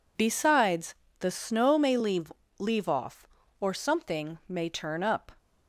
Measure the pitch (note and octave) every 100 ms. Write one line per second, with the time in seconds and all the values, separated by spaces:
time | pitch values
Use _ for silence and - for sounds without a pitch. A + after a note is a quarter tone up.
0 | _ - A3 - D#4 D4 G#3+ E3+ E3 -
1 | _ _ F3+ - - A3+ B3+ D4+ C#4+ B3
2 | G#3+ F#3 D#3+ - _ _ G#3 A3 F3 C#3
3 | A2+ - - _ _ _ G3 F#3 - E4
4 | - D#3 D3+ E3 - F3+ E3+ - D#3+ D#3+
5 | G#3 G3+ - - _ _